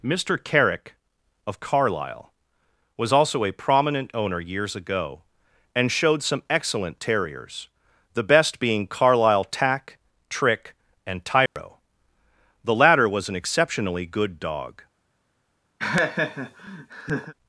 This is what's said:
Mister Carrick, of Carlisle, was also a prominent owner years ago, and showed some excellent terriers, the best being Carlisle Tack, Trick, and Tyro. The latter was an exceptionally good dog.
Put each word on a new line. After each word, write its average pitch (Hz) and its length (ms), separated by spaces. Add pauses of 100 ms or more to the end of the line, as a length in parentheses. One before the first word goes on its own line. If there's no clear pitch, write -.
Mister 175 320
Carrick, 123 600 (500)
of 104 140
Carlisle, 82 720 (680)
was 117 160
also 143 300
a 98 80
prominent 139 640
owner 98 240
years 95 360
ago, 90 460 (540)
and 123 160
showed 156 320
some - 260
excellent 110 500
terriers, 80 680 (480)
the 117 80
best 151 360
being 107 280
Carlisle 113 580
Tack, - 540 (280)
Trick, - 480 (300)
and 92 180
Tyro. - 540 (880)
The 117 120
latter 135 320
was 98 220
an 98 60
exceptionally 90 720
good 92 320
dog. 73 420 (2750)